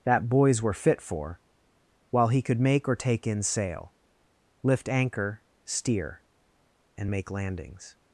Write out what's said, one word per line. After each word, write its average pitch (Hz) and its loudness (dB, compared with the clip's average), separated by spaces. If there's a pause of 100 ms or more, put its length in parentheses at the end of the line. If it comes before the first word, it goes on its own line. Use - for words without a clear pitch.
That 120 2
boys 131 4
were 107 0
fit - 2
for, 80 -8 (680)
while 120 4
he 131 2
could 123 0
make 135 2
or 127 2
take 117 -2
in 104 -2
sail, - -4 (680)
lift 131 0
anchor, 113 -2 (220)
steer, - -4 (720)
and 101 -4
make 98 -4
landings. 92 -8 (160)